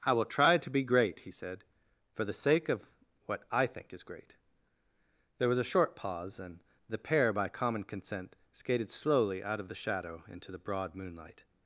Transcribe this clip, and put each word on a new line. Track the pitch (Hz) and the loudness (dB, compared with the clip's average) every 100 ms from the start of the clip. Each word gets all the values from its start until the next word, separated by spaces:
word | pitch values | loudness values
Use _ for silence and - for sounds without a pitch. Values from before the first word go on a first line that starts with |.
"I | - | 4
will | 120 | 2
try | 110 - 147 170 | 2 6 6 6
to | - | 2
be | 135 | -2
great," | 131 123 107 - | 4 4 4 0
he | 95 | -14
said, | - 90 92 - _ _ _ _ | -10 -10 -10 -14 _ _ _ _
"for | - | -6
the | 104 | -4
sake | 101 143 160 160 | 0 2 2 2
of | 127 - _ _ _ - | -4 -6 _ _ _ -6
what | 101 - | -6 -2
I | 120 131 | 0 0
think | - - | -2 -14
is | 90 | -16
great." | - 87 _ - _ _ _ _ _ _ _ _ _ _ | -12 -14 _ -20 _ _ _ _ _ _ _ _ _ _
There | 123 | 0
was | 127 | 2
a | 117 | 2
short | 190 160 | 2 2
pause, | - 98 87 92 98 | 0 -6 -6 -8 -10
and | 90 87 _ _ - | -12 -14 _ _ -8
the | 110 | -8
pair | - 156 120 | 0 4 4
by | 104 98 | 2 -2
common | - 123 113 | -2 -2 -2
consent | 95 98 - 98 92 - _ | -6 -10 -6 -8 -8 -16 _
skated | - - 123 104 | -12 -2 0 0
slowly | - 151 139 104 95 | -4 2 4 2 -2
out | 101 107 | -4 -6
of | 92 | -6
the | |
shadow | 92 - 98 85 82 - | -6 -4 -4 -4 -10 -12
into | 92 - | -14 -12
the | 92 | -10
broad | - 98 90 | -4 -4 -4
moonlight. | 90 92 85 80 - _ _ | -6 -10 -10 -14 -20 _ _